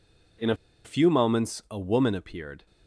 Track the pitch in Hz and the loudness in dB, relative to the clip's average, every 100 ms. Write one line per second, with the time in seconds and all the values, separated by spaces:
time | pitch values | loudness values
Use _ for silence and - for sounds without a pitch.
0 | _ _ _ _ 113 113 _ _ - 135 | _ _ _ _ 0 0 _ _ -10 0
1 | 165 147 117 113 110 - _ 104 92 117 | 2 4 2 2 -2 -8 _ -12 -2 0
2 | 131 98 - 90 73 69 _ _ | 0 -2 -10 -16 -14 -18 _ _